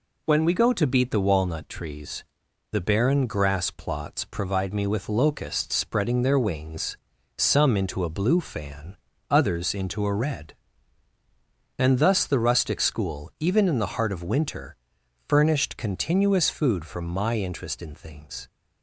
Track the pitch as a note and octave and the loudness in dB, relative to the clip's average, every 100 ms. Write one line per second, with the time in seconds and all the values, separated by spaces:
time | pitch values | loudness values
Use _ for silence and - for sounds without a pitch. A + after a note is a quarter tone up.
0 | _ _ - D3+ D#3+ F3+ A#3+ A#3+ C#3+ B2 | _ _ 0 2 4 2 2 2 2 2
1 | B2+ G#2+ G2 G2 F#2 D#2+ - - E2 D2 | 2 2 4 2 2 -2 -6 -10 -8 -8
2 | D2 - - _ _ _ _ G#2 F2 G#2 | -10 -12 -14 _ _ _ _ -4 0 2
3 | B2+ C#3+ B2 G2+ G2 F#2+ - - - D2+ | 4 2 0 2 2 2 -2 -6 -6 -6
4 | D2 - - - F#2+ F#2+ F#2+ G2+ G2+ G#2 | -6 -10 -8 -4 0 0 0 -2 0 -2
5 | - G#2+ D3+ D3 D2+ - - - - A2 | 0 0 0 0 -6 -6 -4 -4 -2 -2
6 | G#2 B2 C3 C#3 A2 D#2 D#2 D#2+ - - | 0 0 2 2 0 -2 -6 -8 -8 -10
7 | _ _ _ - - C#3 D3 G#2 F#2+ - | _ _ _ -2 2 4 4 2 0 -2
8 | F2 D#2+ G2+ F3 - - C#2+ C#2+ E2 - | -2 0 2 0 0 -10 -10 -10 -12 -16
9 | _ _ _ D3 A#2+ E2+ F2 G2+ F#2+ G#2+ | _ _ _ 2 2 -2 -2 -4 -4 -2
10 | G2+ G2+ C#3+ A#2 D#2 - _ _ _ _ | -2 0 -2 -6 -10 -20 _ _ _ _
11 | _ _ _ _ _ _ _ - C3 B2+ | _ _ _ _ _ _ _ 0 2 6
12 | E3 F#3+ - B2+ A#2 B2 - G#2 - - | 4 4 2 2 4 2 0 -2 -2 -2
13 | F#2 D2 D2+ _ D#3+ G3+ G3 C3+ G#2 - | -4 -4 -10 _ 0 2 2 2 0 0
14 | A2 F2+ E2+ B2+ D#3 C#2+ C#2 - _ _ | -2 -2 0 0 0 -6 -12 -16 _ _
15 | _ _ - D3 D3+ D3+ - - G#2 F#2+ | _ _ 2 4 4 2 -2 -4 -4 -2
16 | - F#3 G3+ G3 - - D3 F#2+ D#2+ F2+ | 0 2 4 2 0 0 0 0 -2 -6
17 | E2+ F2 G#2+ A#2 F#2 F2+ - - D#2+ D2 | -4 -2 0 0 -2 -4 -8 -8 -8 -10
18 | D#2 D2+ D2 - - _ _ _ | -14 -14 -14 -16 -16 _ _ _